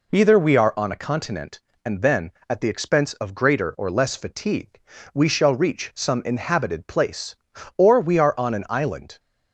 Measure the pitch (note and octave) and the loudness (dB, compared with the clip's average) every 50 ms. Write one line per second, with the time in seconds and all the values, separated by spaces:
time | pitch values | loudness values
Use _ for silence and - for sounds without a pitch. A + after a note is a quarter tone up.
0 | _ _ - F#3+ G#3+ G3+ A3 G3+ D#3 D#3 C#3+ B2 A2 G#2+ - - G#2 G2 - - | _ _ 2 4 6 6 6 6 6 4 4 4 4 2 2 -2 -4 -4 -6 -8
1 | - - C#3+ D#3+ - - G#2+ E2 C#2+ - - - _ _ _ _ _ A#2 G#2 F2+ | -6 -6 -6 -6 -4 -6 -8 -8 -8 -10 -16 -20 _ _ _ _ _ -6 -4 0
2 | G#2 C#3 C#3+ G2+ E2 F2 _ _ _ _ A#2+ - - A2+ G2+ - - - D#3+ D3 | 2 2 2 0 -2 -6 _ _ _ _ -6 -4 -2 -4 -4 -6 -4 0 0 0
3 | D3 - - _ A2+ F#2+ G2 - B2 C#3 D3 B2 F#2 D#2+ - - G#2 F#2 F2 A2+ | 0 -2 -6 _ -12 -12 -6 0 2 2 2 2 -2 -6 -6 -6 -6 -2 0 0
4 | C3+ C3 - - - - _ - - G#3 G#3 - - _ _ _ _ _ - - | -2 -2 -4 -10 -12 -12 _ -6 -4 -4 -4 -4 -6 _ _ _ _ _ -20 -20
5 | - - _ C#3 D#3 D#3+ - - D#3+ C#3+ C3 A#2+ F3+ E3 - - - - _ - | -20 -8 _ 0 0 0 2 2 2 2 4 2 0 -2 -2 -6 -12 -14 _ -6
6 | - - C3 A#2+ - A#2 B2 A#2+ - - F3 E3 B2+ F2+ E2+ D#2+ - - - E3 | -4 -2 -2 -2 -2 -4 -6 -4 -2 -2 -2 -2 -2 -4 -6 -8 -10 -6 -2 -2
7 | C#3 - - - - - - _ _ _ _ - - - _ - F#3 G#3 A#3+ B3+ | -2 -2 -4 -12 -14 -16 -16 _ _ _ _ -20 -20 -12 _ 4 6 6 6 4
8 | F3 D#3+ F3 E3 D3+ D3 - - B2 B2 A2+ G2+ F#2+ - A2 B2+ D3+ B2+ F2+ C2 | 2 2 2 2 2 2 0 -2 -4 -2 -4 -4 -4 -4 -4 -4 -4 -4 -6 -8
9 | C#2 D2+ - _ _ _ _ _ _ _ | -12 -18 -20 _ _ _ _ _ _ _